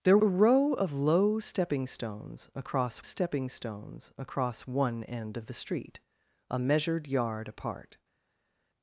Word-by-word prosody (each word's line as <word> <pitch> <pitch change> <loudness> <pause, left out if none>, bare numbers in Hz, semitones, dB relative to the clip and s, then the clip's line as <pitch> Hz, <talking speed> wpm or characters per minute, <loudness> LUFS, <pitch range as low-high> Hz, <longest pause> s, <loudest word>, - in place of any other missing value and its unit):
There 190 +2 +9
a 215 - +6
row 235 +9 +6
of 185 -7 0
low 175 +10 +4
stepping 170 -11 -1
stones 110 -4 -8
across 130 -3 -3
stepping 145 -8 -2
stones 110 -4 -10
across 130 -2 -4
one 125 -4 -1
end 115 -2 -7
of 110 -2 -8
the - - -8
street, - - -5 0.5
a 125 - -1
measured 150 +4 +1
yard 115 -5 -1
apart. - - -9
135 Hz, 135 wpm, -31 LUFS, 120-175 Hz, 0.5 s, There